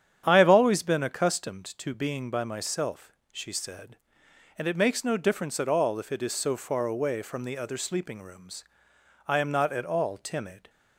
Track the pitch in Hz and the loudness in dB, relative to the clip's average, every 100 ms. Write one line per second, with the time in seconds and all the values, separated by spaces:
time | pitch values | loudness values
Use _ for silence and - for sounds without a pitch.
0 | _ _ - 185 175 202 247 190 170 160 | _ _ 6 8 10 10 8 2 2 0
1 | 135 - 180 - - 98 92 - 143 110 | 0 0 0 0 -8 -12 -16 -10 -10 -6
2 | 143 139 123 120 117 107 - - 139 87 | -4 -4 -4 -4 -4 -6 -6 -2 -4 -4
3 | - _ _ - - 98 - 92 98 - | -18 _ _ -12 -8 -8 -8 -12 -18 -20
4 | _ _ _ _ _ - 160 170 226 - | _ _ _ _ _ -6 -4 2 2 2
5 | 247 220 185 - 160 - 131 160 135 107 | -2 0 0 0 -6 -4 0 2 2 0
6 | - 127 120 - 143 127 - 131 117 117 | -6 -4 -4 -2 -2 -2 -2 -2 -2 -2
7 | 143 113 107 127 123 135 120 131 - 180 | -2 -2 -6 -8 -8 -8 -8 -8 -4 -4
8 | 175 107 92 92 90 - - _ _ _ | -6 -12 -14 -18 -16 -18 -18 _ _ _
9 | _ _ - 147 147 143 147 135 170 165 | _ _ -2 0 2 2 0 -2 -2 -2
10 | 127 98 - 156 98 92 - _ _ | -2 -4 -8 -8 -8 -16 -20 _ _